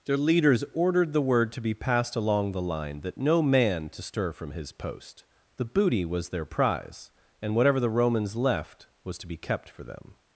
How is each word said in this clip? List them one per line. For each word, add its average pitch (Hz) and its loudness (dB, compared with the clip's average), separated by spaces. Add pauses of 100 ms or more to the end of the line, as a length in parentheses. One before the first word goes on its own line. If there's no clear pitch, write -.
Their 139 0
leaders 147 4 (100)
ordered 175 2
the 151 2
word 120 2
to 120 -10
be 110 -2
passed 120 -2
along 104 0
the 92 -4
line 76 -4
that - -8
no 151 2
man 113 2
to - -12
stir 92 -4
from 76 -10
his 76 -8
post: - -10 (320)
the 123 -2
booty 131 2
was 85 -4
their 82 -4
prize, 85 -4 (300)
and 107 -4
whatever 131 4
the 120 0
Romans 113 0
left 117 -4 (160)
was 90 -8
to - -14
be 85 -8
kept - -6
for - -18
them. - -16 (200)